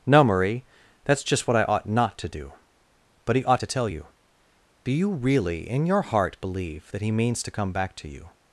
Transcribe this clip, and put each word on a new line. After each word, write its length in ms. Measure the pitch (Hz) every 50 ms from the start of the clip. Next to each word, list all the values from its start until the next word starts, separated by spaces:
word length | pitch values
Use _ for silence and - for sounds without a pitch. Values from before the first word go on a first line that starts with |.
| _
"No, 180 | 127 135 151 143
Marie; 420 | 113 95 92 92 98 113 123 - _ _ _ _ _ _ _ _
that's 200 | - 143 139 -
just 240 | - 143 - -
what 80 | - 120
I 80 | 110 107
ought 240 | - 104 101 -
not 300 | 98 107 120 120 101 - -
to 100 | - 85
do. 240 | - 78 69 69 - - _ _ _ _ _ _ _ _ _ _ _ _ _
But 100 | - 117
he 100 | 131 123
ought 160 | 135 127 120
to 80 | -
tell 220 | - - 131 120
you. 220 | 104 87 76 76 - _ _ _ _ _ _ _ _ _ _ _ _ _ _ _
Do 80 | 127
you 180 | 131 156 185 208
really 580 | 196 139 120 131 139 135 95 85 85 82 82 -
in 180 | 113 135 156
your 160 | 170 190 202
heart 360 | - - 117 107 95 82 - _
believe 520 | - 95 90 95 92 82 76 78 - -
that 120 | - 98
he 100 | 104 110
means 300 | 110 110 113 120 117 - -
to 80 | 120
come 200 | - - 104 95
back 240 | 90 95 92 92 _
to 120 | - - 76
you?" 220 | 69 - 85 82 _ _ _ _